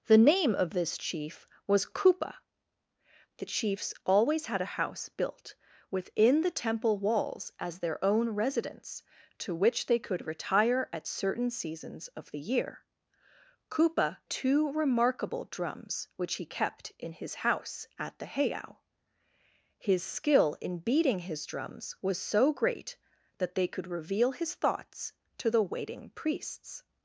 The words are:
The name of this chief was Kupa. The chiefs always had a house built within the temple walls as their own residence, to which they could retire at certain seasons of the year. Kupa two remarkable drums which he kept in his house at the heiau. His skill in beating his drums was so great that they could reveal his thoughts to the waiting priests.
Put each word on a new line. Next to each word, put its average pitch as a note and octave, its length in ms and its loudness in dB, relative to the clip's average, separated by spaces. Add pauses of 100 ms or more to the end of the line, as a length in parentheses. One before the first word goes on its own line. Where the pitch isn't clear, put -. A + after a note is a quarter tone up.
The A3 120 8
name C#4+ 380 8
of E3+ 160 0
this F3 260 -2
chief - 480 -8 (220)
was G3+ 180 4
Kupa. - 520 2 (1000)
The - 80 -6
chiefs - 480 -4 (100)
always A#3+ 440 4
had G#3+ 120 -2
a - 160 -4
house - 340 -4
built - 440 -6 (380)
within A3 500 4
the E4+ 100 0
temple A3+ 460 0
walls G3 640 -2
as F3+ 200 -6
their E3 240 -2
own G#3+ 260 4
residence, A3 760 -4 (340)
to - 160 -6
which F#3 320 2
they A#3 140 4
could F#3+ 260 -4
retire A3 680 0
at E3 140 -8
certain A#3+ 460 -2
seasons D#3 580 -10
of - 220 -12
the D3+ 80 -8
year. G#3 440 -4 (840)
Kupa G#3 480 2 (120)
two C#4+ 440 0
remarkable B3+ 720 0
drums - 720 -8
which F3+ 180 -4
he E3+ 100 -8
kept - 540 -4
in E3 140 -8
his - 220 -10
house - 520 -4 (100)
at - 220 -10
the - 80 -8
heiau. - 500 -4 (1000)
His F#3 240 2
skill G#3 560 2
in F3+ 200 -4
beating B3+ 400 2
his E3+ 260 -6
drums - 560 -10
was F#3 180 -2
so B3+ 340 2
great - 440 -2 (400)
that - 180 -2
they F#3 120 2
could F3+ 200 -6
reveal F#3+ 460 0
his D#4+ 200 -6
thoughts - 600 -4 (240)
to - 120 -2
the A3 140 2
waiting C#3+ 460 -6
priests. - 720 -6 (220)